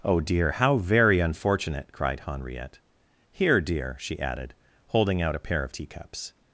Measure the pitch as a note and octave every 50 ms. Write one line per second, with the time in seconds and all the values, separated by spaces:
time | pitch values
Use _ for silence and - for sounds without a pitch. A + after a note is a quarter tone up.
0 | - G2 F#2 E2+ D#2 F2 F2+ F2 E2+ D2+ - - B2+ C#3 C#3+ A#2+ F2+ F2+ G#2+ A#2
1 | A#2 G#2+ G2 F2 E2+ E2 D#2+ - - G2+ G2+ F#2+ - - D2 C2+ C2+ - - -
2 | - C2+ C#2 C#2 - - C#2+ C2+ C2 B1+ B1 B1 B1+ C2 - - _ _ _ _
3 | _ _ _ _ _ _ _ - F#3+ E3+ C#3 G2+ D#2 D2 E2+ D2+ C2 C2 C2 C#2
4 | - - - D2 C#2 C2 B1 B1+ C2 B1+ - _ _ _ _ _ _ _ - A2+
5 | G#2+ G2 F#2+ F2+ E2+ D#2+ D2 D2 - - F2 D2+ C2+ C2 - - D2 - - D2+
6 | - - - - - - _ _ _ _